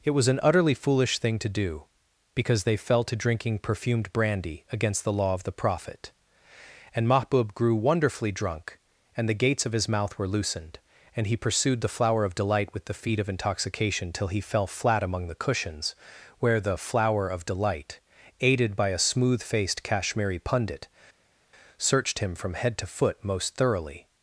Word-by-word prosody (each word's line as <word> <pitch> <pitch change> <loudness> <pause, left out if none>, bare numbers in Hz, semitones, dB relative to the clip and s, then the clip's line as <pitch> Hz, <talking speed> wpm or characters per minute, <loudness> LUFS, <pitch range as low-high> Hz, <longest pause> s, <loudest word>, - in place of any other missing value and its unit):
It 150 - +2
was 140 -3 +4
an 130 +1 +4
utterly 155 -1 +6
foolish 130 -1 +2
thing 115 -2 0
to 115 +1 -3
do; 95 -7 -3 0.5
because 120 -4 +1
they 110 0 +2
fell 120 +2 +2
to 120 +1 -4
drinking 115 -1 -1
perfumed 110 -2 -2
brandy 100 -8 -1
against 110 -4 0
the 110 - 0
Law 95 -2 +1
of 90 - -9
the - - -5
Prophet, - - -4 0.8
and 115 0 +1
Mahbub 125 -3 +3
grew 115 +1 +2
wonderfully 135 -2 +2
drunk, 90 -4 -6 0.4
and 115 -1 -1
the 110 +2 0
gates 130 0 +3
of 120 - -7
his 110 -4 +2
mouth 100 -3 -1
were 100 - -2
loosened, 95 -5 -3 0.4
and 115 -3 -1
he 115 +2 0
pursued 120 +2 +2
the - - -2
Flower 110 -2 +3
of 95 - -3
Delight 105 0 0
with 105 - -9
the 105 - -6
feet 110 0 -2
of 105 - -2
intoxication 95 0 -2
till 100 +3 -3
he 105 +3 -3
fell 100 +1 0
flat 105 +6 +1
among 90 -1 -4
the 80 - -9
cushions, 75 +1 -2 0.5
where 115 -2 +4
the 100 -3 -2
Flower 105 -3 +1
of 90 -2 -7
Delight, 95 -6 -3 0.4
aided 125 -5 +4
by 100 0 +1
a 90 -2 +3
smooth 125 -2 +2
faced 100 -6 -1
Kashmiri 100 -5 -1
pundit, 120 +4 -2 0.9
searched 135 -4 +2
him 100 -6 -3
from 90 +1 -6
head 120 -3 -1
to 95 - -4
foot - - 0
most 95 -2 -2
thoroughly. 100 - -1
105 Hz, 180 wpm, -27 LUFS, 95-120 Hz, 0.9 s, utterly